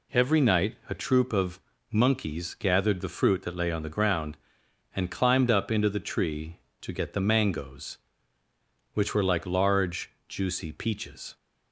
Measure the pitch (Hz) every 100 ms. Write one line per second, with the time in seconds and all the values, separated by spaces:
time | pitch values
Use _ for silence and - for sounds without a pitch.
0 | _ 123 127 156 127 90 101 - - 95
1 | - 127 127 104 92 - _ _ _ 104
2 | 127 135 80 80 87 - 95 90 98 95
3 | 92 - 113 95 - 87 87 82 78 90
4 | 107 87 76 76 _ _ _ _ _ -
5 | 90 - 123 131 123 104 - 110 104 101
6 | - - 87 76 78 85 _ _ - 90
7 | 82 101 98 110 107 80 69 67 - -
8 | _ _ _ _ _ _ _ _ _ -
9 | 101 107 95 87 90 92 98 98 92 85
10 | - _ _ - 95 - 82 - 113 107
11 | 80 73 - - _ _ _